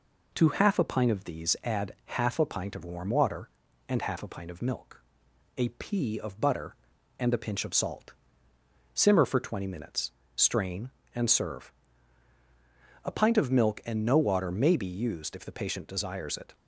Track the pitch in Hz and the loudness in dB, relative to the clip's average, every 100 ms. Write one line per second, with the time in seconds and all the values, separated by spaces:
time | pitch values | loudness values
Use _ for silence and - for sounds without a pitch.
0 | _ _ _ - 156 - 208 - 165 - | _ _ _ 4 4 6 2 4 0 2
1 | 123 101 98 80 82 - 117 107 101 - | 2 2 -4 -6 -4 -4 -2 -4 -4 -8
2 | - - 120 - 147 98 98 87 85 87 | -8 0 0 2 0 0 -6 -6 -8 -6
3 | 92 131 120 85 113 _ _ _ - 127 | -2 2 2 0 -12 _ _ _ -4 -2
4 | - - 95 - 85 87 123 123 - - | -2 -6 -8 -10 -10 -4 -4 -4 -10 -20
5 | _ _ _ _ _ - 120 - - 202 | _ _ _ _ _ -4 -4 -4 -4 -2
6 | 123 107 104 98 143 120 76 - _ _ | 0 -2 -6 0 0 0 -6 -12 _ _
7 | _ - 123 120 - 98 95 - 95 76 | _ -2 0 0 -2 -4 -2 -2 -2 -6
8 | - _ _ _ _ _ _ _ _ - | -14 _ _ _ _ _ _ _ _ 2
9 | 208 202 127 131 - 101 98 85 76 - | 6 6 6 2 0 -4 -4 -6 -8 -8
10 | - _ _ - - 117 95 92 120 _ | -8 _ _ 0 2 2 -2 -6 -8 _
11 | _ 120 120 - 85 64 - _ _ _ | _ -4 0 0 -2 -6 -14 _ _ _
12 | _ _ _ _ _ _ _ _ - - | _ _ _ _ _ _ _ _ -20 -10
13 | - - 220 233 131 127 110 - - 110 | -8 2 4 4 4 4 4 2 -4 -2
14 | 107 147 120 95 90 95 143 165 95 90 | 2 4 4 0 0 2 2 2 0 -2
15 | 117 85 78 92 - - 98 - 80 98 | -2 -2 -8 -10 -12 -6 -6 -6 -6 -6
16 | 98 95 76 - - - | -4 -6 -6 -8 -10 -20